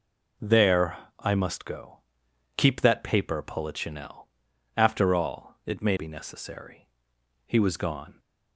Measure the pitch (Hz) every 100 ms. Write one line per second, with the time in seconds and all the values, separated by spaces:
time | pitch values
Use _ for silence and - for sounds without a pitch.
0 | _ _ _ _ 107 113 101 90 87 -
1 | - - 107 101 92 - - 78 62 -
2 | _ _ _ _ _ - 139 127 120 110
3 | - 107 - 78 - - 78 - 82 76
4 | 71 - - _ _ _ _ - 110 -
5 | 95 90 76 - - _ - 95 107 95
6 | 80 78 - - - - - - _ _
7 | _ _ _ _ _ 117 101 - 85 73
8 | 76 - _ _ _